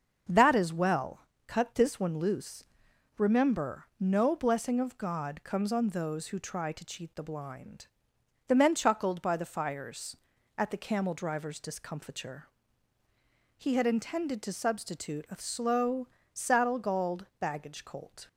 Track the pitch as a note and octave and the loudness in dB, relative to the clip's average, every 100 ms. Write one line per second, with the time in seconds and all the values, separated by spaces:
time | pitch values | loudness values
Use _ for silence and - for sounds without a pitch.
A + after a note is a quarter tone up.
0 | _ _ - F#3 C4 B3 E3+ E3 F#3 D#3+ | _ _ 2 8 8 8 2 0 2 2
1 | C3 - _ _ - - - - B3 - | -2 -10 _ _ -4 -2 -2 4 2 4
2 | F3+ D#3+ F3+ D#3+ - - - _ _ _ | -2 0 0 -2 -6 -16 -20 _ _ _
3 | _ - G#3 A#3+ C#4 G3 C#3 - - _ | _ 0 4 6 4 2 -2 -8 -16 _
4 | F#3+ G3 B3 E4 B3 A3+ - B3 B3+ - | 2 4 4 4 2 2 2 0 -2 -4
5 | G3 E3+ C#3+ D3 - F#3+ G3+ A#3 A#3 F3+ | -4 -4 -4 -8 -4 -2 0 0 0 -2
6 | D#3+ D#3 - F#3+ - F#3 D#3+ D#3 - - | -4 -4 -6 -8 -6 -6 -6 -8 -14 -14
7 | E3 - D#3 D3+ C#3 B2+ - - - _ | -12 -12 -10 -10 -10 -14 -16 -20 -20 _
8 | _ _ _ _ - C4 D4 D#4+ A#3+ G#3+ | _ _ _ _ 2 6 6 6 4 4
9 | F#3+ F3 F3+ E3 E3 - D3+ C#3+ A#2+ - | 0 -2 -2 -2 -2 -4 -4 -4 -10 -12
10 | - - _ _ _ - G#3 G3 - G#3 | -14 -14 _ _ _ -4 -4 -4 -2 -2
11 | F#3+ D#3+ F3 D3+ D#3 D3+ - - - D3+ | 0 -2 -4 -4 -6 -10 -12 -12 -10 -10
12 | - - B2+ C3 - _ _ _ _ _ | -10 -12 -12 -14 -18 _ _ _ _ _
13 | _ _ _ _ _ _ C#4+ B3+ A#3+ A3+ | _ _ _ _ _ _ 0 2 4 2
14 | - E4 D#4+ A#3+ - F3+ - G#3+ - E3+ | 0 -4 -2 -4 -6 -2 -2 -2 -6 -8
15 | - D3+ - F#3 - - A#3 A#3+ B3 B3+ | -6 -8 -8 -12 -10 -2 2 2 2 -2
16 | B3 _ _ - - A#3+ B3 B3 G#3 F#3+ | -6 _ _ -10 2 4 4 0 0 0
17 | F3+ F3 G3 _ E3 D3 D3 - - C#3 | 0 -4 -10 _ -4 -4 -10 -16 -12 -12
18 | - - - | -14 -18 -20